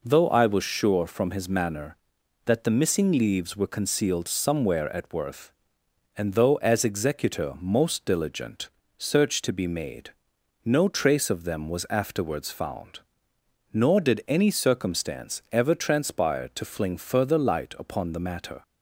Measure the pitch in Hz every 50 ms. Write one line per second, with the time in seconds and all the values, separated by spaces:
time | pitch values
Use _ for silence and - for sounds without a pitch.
0 | _ 120 139 160 175 - - 120 120 107 101 95 - - - - - 107 98 90
1 | 85 82 - - 101 92 92 98 90 90 95 92 87 85 78 76 73 - - _
2 | _ _ _ _ _ _ _ _ _ - 117 - - 120 110 123 156 160 - -
3 | 196 196 175 131 113 104 98 92 85 - - 101 98 - - 110 101 - - -
4 | 110 95 90 85 87 - - - - 139 147 151 127 101 87 80 76 - - 87
5 | - _ - 82 71 69 - - - - _ _ _ _ _ _ _ _ _ _
6 | _ _ _ - 104 101 92 110 120 131 147 - - 113 117 110 - 113 101 101
7 | 104 139 147 - - 104 - - 80 71 65 73 87 92 101 127 156 170 - -
8 | _ - 95 85 80 73 - - 60 58 - - - - _ _ _ _ _ _
9 | - - - 147 147 139 - - - - 98 90 92 87 85 85 78 67 60 58
10 | _ - _ _ _ _ _ _ _ _ _ _ _ 113 120 151 185 202 - -
11 | - 135 147 143 - - 104 85 82 87 82 78 78 78 85 90 - - 110 107
12 | 101 - - - 90 78 78 73 - - - - 82 73 65 53 - - - -
13 | _ _ _ _ _ _ _ _ _ _ _ _ _ _ - 110 117 143 185 208
14 | 165 135 113 104 - - 135 170 202 208 - - - 131 127 - - 92 85 -
15 | - - 71 64 58 - - - _ _ - 117 120 143 170 165 - - 151 151
16 | 143 - - - 87 80 73 65 64 - _ - - - - - 107 92 90 92
17 | - - - 127 131 131 160 160 143 110 82 80 65 - - - - - - 107
18 | 90 85 82 85 90 90 87 85 - - 76 - _ _ _ _